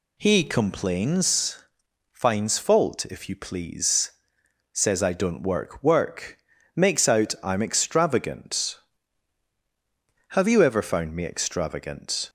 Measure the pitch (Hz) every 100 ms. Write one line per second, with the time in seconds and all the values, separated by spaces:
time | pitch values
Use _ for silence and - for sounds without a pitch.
0 | _ _ 208 208 151 - 101 - 95 90
1 | 113 185 175 - - - _ _ _ _
2 | _ - 123 107 107 - - 214 98 -
3 | - 92 - 95 - 92 85 - - -
4 | - _ _ _ _ _ _ - - 92
5 | 92 87 95 85 92 87 - - 143 160
6 | 95 - - - _ _ _ - 190 156
7 | - 110 107 - 95 95 113 - - 160
8 | 165 120 - 62 - - - - _ _
9 | _ _ _ _ _ _ _ _ _ _
10 | _ _ _ - 190 233 151 110 - 87
11 | 80 82 85 - - 92 78 73 73 71
12 | - - -